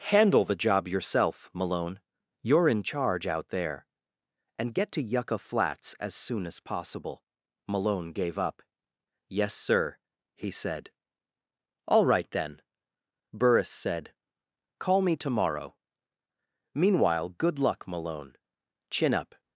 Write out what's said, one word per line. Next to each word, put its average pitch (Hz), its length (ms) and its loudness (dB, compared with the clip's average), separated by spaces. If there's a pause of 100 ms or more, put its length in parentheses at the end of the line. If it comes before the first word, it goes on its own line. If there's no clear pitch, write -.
Handle 202 380 6
the 92 140 0
job 95 300 2
yourself, 92 640 0
Malone 90 460 -2 (440)
you're 160 240 4
in 110 140 2
charge 98 460 -2
out 80 220 -4
there. 80 360 -6 (720)
And 117 160 -4
get 196 200 -2
to 156 80 -2
Yucca 117 360 -2
Flats 95 640 -2
as 101 160 -6
soon 104 320 -4
as 82 120 -10
possible." 87 640 -8 (440)
Malone 98 460 -2
gave 87 260 -4
up. 87 240 -4 (640)
"Yes, 104 240 -2
sir," 90 440 0 (360)
he - 160 -8
said. 82 400 -6 (960)
"All 208 200 4
right, 98 240 2
then," 76 320 -4 (680)
Burris 110 380 4
said. 85 460 -6 (640)
"Call 190 240 2
me 180 120 2
tomorrow. 87 600 -2 (1000)
Meanwhile 107 640 2
good 160 220 0
luck, 131 280 0
Malone. 80 500 -8 (520)
Chin 147 240 0
up." 82 220 -4 (200)